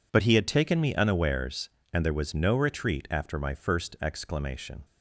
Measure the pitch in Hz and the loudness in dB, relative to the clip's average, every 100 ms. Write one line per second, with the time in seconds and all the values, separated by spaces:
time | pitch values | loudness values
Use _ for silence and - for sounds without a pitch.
0 | _ 110 107 110 - 151 151 165 151 - | _ 2 6 4 4 0 2 0 0 2
1 | 104 92 78 67 64 - - _ _ 87 | 2 4 2 0 -4 -8 -14 _ _ 0
2 | 80 76 76 76 87 123 143 - 120 73 | 0 0 -2 0 2 2 0 -2 -4 -4
3 | - 76 - 78 69 71 - 85 - - | -4 -6 -4 -4 -4 -4 -2 -2 -2 -6
4 | 76 - - 76 69 65 - 62 - _ | -6 -6 -8 -6 -6 -8 -12 -14 -16 _